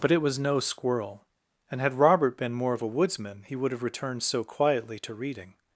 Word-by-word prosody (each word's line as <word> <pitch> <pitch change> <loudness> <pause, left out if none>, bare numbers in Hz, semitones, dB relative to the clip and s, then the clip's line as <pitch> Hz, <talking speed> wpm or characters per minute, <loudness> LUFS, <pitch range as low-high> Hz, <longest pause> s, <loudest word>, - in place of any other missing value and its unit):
But - - +3
it 170 -1 +5
was 140 -2 0
no 140 0 +1
squirrel, 120 -6 -2 0.5
and 130 - -5
had 140 0 +1
Robert 145 -1 +5
been 125 -2 -4
more 125 +1 -1
of 120 - -4
a 115 - -2
woodsman 110 - -1
he 135 - -10
would 135 +1 -1
have 125 -1 -7
returned 125 0 -5
so 115 - +2
quietly 120 -5 0
to 115 - -9
reading. 110 -6 -9
125 Hz, 220 wpm, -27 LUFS, 115-140 Hz, 0.5 s, it